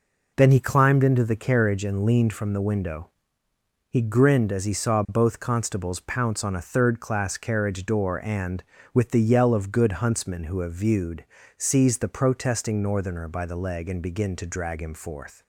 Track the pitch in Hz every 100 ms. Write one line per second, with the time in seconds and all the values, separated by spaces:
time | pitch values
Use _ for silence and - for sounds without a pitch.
0 | _ _ _ - 135 135 - 139 135 139
1 | 135 127 113 110 - 123 107 98 101 98
2 | 104 120 113 - 104 101 101 104 90 78
3 | - _ _ _ _ _ _ _ _ 131
4 | 113 120 139 139 107 98 101 98 123 107
5 | 104 110 117 - - 117 - 101 90 90
6 | - 127 120 104 104 92 - 131 120 117
7 | - 107 95 - - 110 104 92 95 110
8 | 92 90 107 104 90 92 _ _ - 123
9 | 113 120 110 120 123 110 98 120 117 85
10 | 120 113 - 87 82 95 85 87 107 107
11 | 85 82 - _ - _ - 135 131 117
12 | 104 - 131 127 135 117 - 107 101 101
13 | 92 87 82 87 87 87 92 85 85 90
14 | 90 90 101 90 85 92 85 82 80 80
15 | - 73 67 -